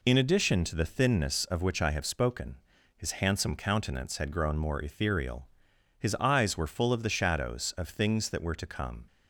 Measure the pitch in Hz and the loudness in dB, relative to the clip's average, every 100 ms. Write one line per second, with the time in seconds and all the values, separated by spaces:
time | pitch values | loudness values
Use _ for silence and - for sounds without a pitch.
0 | - 131 131 196 - 101 82 120 120 - | 6 4 4 2 4 2 2 0 -2 2
1 | 127 107 69 - - 90 92 - 78 76 | 4 4 2 -2 -2 0 0 0 0 0
2 | - - 123 - 71 64 _ _ _ _ | -4 0 0 0 -12 -12 _ _ _ _
3 | 87 - 98 98 85 73 - 107 - 65 | -8 0 0 2 -2 -2 0 0 -2 -6
4 | 64 - 73 78 78 78 78 73 - - | -6 -6 -4 0 0 0 0 -2 -6 -2
5 | 107 92 64 60 - _ _ _ _ _ | 0 0 -2 -8 -12 _ _ _ _ _
6 | 110 - 127 143 127 - 117 - 120 120 | -2 2 2 4 2 0 -4 0 2 2
7 | 110 - 92 78 62 60 - - 82 - | 0 0 2 2 -2 -4 -6 -6 -8 0
8 | 107 110 - - 85 85 - - 65 58 | 2 2 0 -4 -4 -6 -8 -6 -6 -8
9 | 57 _ | -16 _